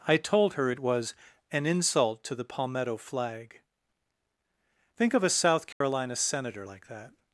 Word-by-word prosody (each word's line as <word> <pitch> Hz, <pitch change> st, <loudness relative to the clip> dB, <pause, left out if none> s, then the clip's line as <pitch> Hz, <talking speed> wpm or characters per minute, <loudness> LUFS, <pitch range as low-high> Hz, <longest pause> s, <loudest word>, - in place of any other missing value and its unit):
I 155 Hz, 0 st, +7 dB
told 200 Hz, +4 st, +2 dB
her 130 Hz, -3 st, 0 dB
it 125 Hz, -, -3 dB
was 125 Hz, -3 st, -1 dB, 0.4 s
"an 145 Hz, 0 st, -1 dB
insult 165 Hz, -10 st, +2 dB
to 135 Hz, -, -6 dB
the 125 Hz, -1 st, -8 dB
Palmetto 130 Hz, -3 st, -4 dB
flag." 115 Hz, -2 st, -8 dB, 1.4 s
Think 235 Hz, +1 st, +2 dB
of 255 Hz, -7 st, +4 dB
a -, -, +4 dB
South 165 Hz, -2 st, +4 dB
Carolina 135 Hz, -3 st, -3 dB
Senator 120 Hz, -7 st, -2 dB
like 95 Hz, -1 st, -16 dB
that! -, -, -16 dB
130 Hz, 155 wpm, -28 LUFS, 120-160 Hz, 1.4 s, I